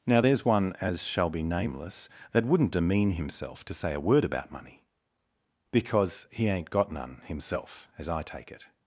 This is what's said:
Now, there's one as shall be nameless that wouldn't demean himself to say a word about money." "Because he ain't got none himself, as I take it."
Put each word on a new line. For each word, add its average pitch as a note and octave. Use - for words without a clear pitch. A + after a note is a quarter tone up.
Now, A#2+
there's B2+
one G2
as F#2
shall F2+
be D#2+
nameless E2
that A2+
wouldn't C#3
demean F#2+
himself C#2+
to -
say E2+
a D2
word A2+
about C2+
money." -
"Because G#2+
he A2+
ain't F#2
got G2+
none C2
himself, -
as D2+
I D#2
take -
it." -